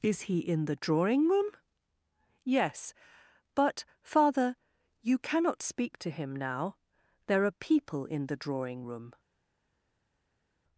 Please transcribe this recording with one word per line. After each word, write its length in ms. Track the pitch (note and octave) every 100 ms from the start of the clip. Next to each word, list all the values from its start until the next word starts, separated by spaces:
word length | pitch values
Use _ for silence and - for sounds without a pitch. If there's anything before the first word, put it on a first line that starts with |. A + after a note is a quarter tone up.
Is 200 | G#3+ G3+
he 180 | - F3
in 260 | - D#3+
the 100 | D3+
drawing 540 | D3 - D#3 F#3+ C4+ D#4+
room?' 220 | G4 G#4 - _ _ _ _ _ _ _ _
'Yes; 520 | B3+ C4 E3+ - - - - - - _ _
but, 320 | - C#4 - - _
father, 540 | - D#4 D4 C4+ B3 B3+ _ _ _ _
you 180 | A3+ B3+
cannot 420 | - - E4 -
speak 380 | - - A#3+ -
to 100 | F3
him 260 | D3 C#3
now, 420 | C3+ C3+ B2+ F3 - _ _ _ _ -
there 180 | G3
are 220 | G3+ - -
people 380 | D#4 - C#3+
in 200 | C3+ D3+
the 120 | C#3 C#3+
drawing 500 | D3 C3+ B2+ B2 A#2+
room.' 280 | A#2+ A#2+ - _ _ _ _ _ _ _ _ _ _ _ _ _ _ _